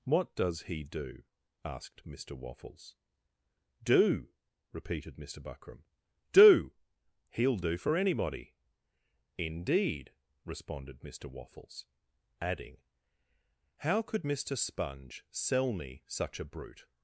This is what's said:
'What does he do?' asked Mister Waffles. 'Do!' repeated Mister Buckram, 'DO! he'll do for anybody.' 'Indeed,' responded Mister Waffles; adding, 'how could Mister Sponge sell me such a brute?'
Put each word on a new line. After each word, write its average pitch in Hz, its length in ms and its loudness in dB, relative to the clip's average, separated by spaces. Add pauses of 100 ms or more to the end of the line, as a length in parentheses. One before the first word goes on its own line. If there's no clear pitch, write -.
'What 160 320 2
does 90 280 0
he 78 220 -4
do?' 67 380 -6 (420)
asked - 420 -10
Mister 71 260 -10
Waffles. - 640 -12 (880)
'Do!' 123 460 4 (420)
repeated 78 480 -6
Mister 76 220 -10
Buckram, 64 420 -12 (480)
'DO! 175 420 10 (580)
he'll 120 260 2
do 85 200 0
for 156 200 0
anybody.' 104 580 -2 (840)
'Indeed,' 85 800 -2 (300)
responded 67 580 -8
Mister 71 240 -12
Waffles; - 600 -14 (560)
adding, 69 400 -6 (920)
'how 190 260 0
could 180 240 -2
Mister 143 320 -2
Sponge 69 760 -6
sell 131 400 0
me 67 380 -6
such - 320 -4
a 76 40 -4
brute?' 71 440 -10 (140)